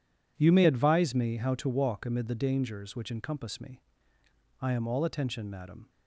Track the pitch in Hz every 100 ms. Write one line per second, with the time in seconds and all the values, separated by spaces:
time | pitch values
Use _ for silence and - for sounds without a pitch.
0 | _ _ _ _ 156 185 180 127 147 165
1 | 165 123 117 113 127 131 139 123 135 104
2 | 123 120 117 117 135 135 123 104 101 127
3 | 113 117 - 151 110 - - 127 _ _
4 | _ _ _ _ _ _ 131 123 113 123
5 | 165 - 131 117 104 98 92 87 - _